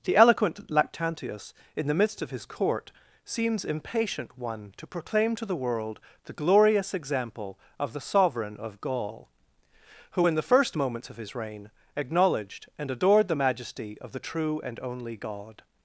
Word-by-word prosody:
The -, -, +2 dB
eloquent 220 Hz, -3 st, +7 dB
Lactantius, 155 Hz, -7 st, -1 dB, 0.2 s
in 155 Hz, -, -2 dB
the 150 Hz, -, +1 dB
midst 210 Hz, +6 st, +2 dB
of -, -, -8 dB
his -, -, -7 dB
court, -, -, -2 dB, 0.3 s
seems 230 Hz, -3 st, -1 dB
impatient 195 Hz, -, -3 dB
one 110 Hz, -5 st, -7 dB
to -, -, -12 dB
proclaim 215 Hz, +6 st, 0 dB
to 225 Hz, 0 st, -6 dB
the 190 Hz, -4 st, -2 dB
world 115 Hz, -6 st, -3 dB, 0.3 s
the -, -, -11 dB
glorious 200 Hz, +4 st, +5 dB
example 125 Hz, -, -4 dB, 0.2 s
of -, -, -3 dB
the 145 Hz, -, -6 dB
sovereign 120 Hz, -, +2 dB
of 105 Hz, -3 st, -10 dB
Gaul; 110 Hz, -, -5 dB, 0.8 s
who, 175 Hz, -1 st, +4 dB
in 165 Hz, -2 st, +4 dB
the 155 Hz, -, +2 dB
first 255 Hz, -, +4 dB
moments 125 Hz, -5 st, -2 dB
of -, -, -15 dB
his 110 Hz, -3 st, -9 dB
reign, 105 Hz, -3 st, -8 dB, 0.2 s
acknowledged 145 Hz, -, +1 dB
and 145 Hz, -3 st, -4 dB
adored 200 Hz, -, +6 dB
the 165 Hz, -, +1 dB
majesty 125 Hz, -6 st, -2 dB
of -, -, -12 dB
the 130 Hz, -, -6 dB
true 155 Hz, -1 st, -2 dB
and 125 Hz, -3 st, -8 dB
only 125 Hz, -2 st, -6 dB
God. 105 Hz, +1 st, -10 dB
145 Hz, 165 wpm, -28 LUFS, 115-190 Hz, 0.8 s, eloquent